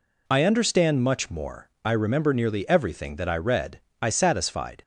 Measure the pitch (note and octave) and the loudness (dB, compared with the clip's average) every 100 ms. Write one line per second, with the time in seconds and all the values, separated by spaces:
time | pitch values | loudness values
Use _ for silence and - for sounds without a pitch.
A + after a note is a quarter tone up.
0 | _ _ _ C3+ E3+ A3+ G#3+ F#3 E3 C#3+ | _ _ _ 2 4 2 2 2 4 2
1 | B2 C3 - D#2+ C#2+ A#1+ - _ G#2+ A2+ | 2 0 -4 -6 -8 -10 -20 _ -2 0
2 | G#2+ C#3 D3+ B2+ A2+ G#2 F#2+ F3+ G2+ D#2+ | 0 2 2 2 0 -2 2 0 0 -6
3 | C#2+ D2+ F2 E2 G2 A#2 C#2 - _ _ | -10 -6 -2 -2 0 -2 -4 -12 _ _
4 | A#2 - F3+ A2 - - A#1+ B1 | -4 0 0 0 -4 -6 -8 -12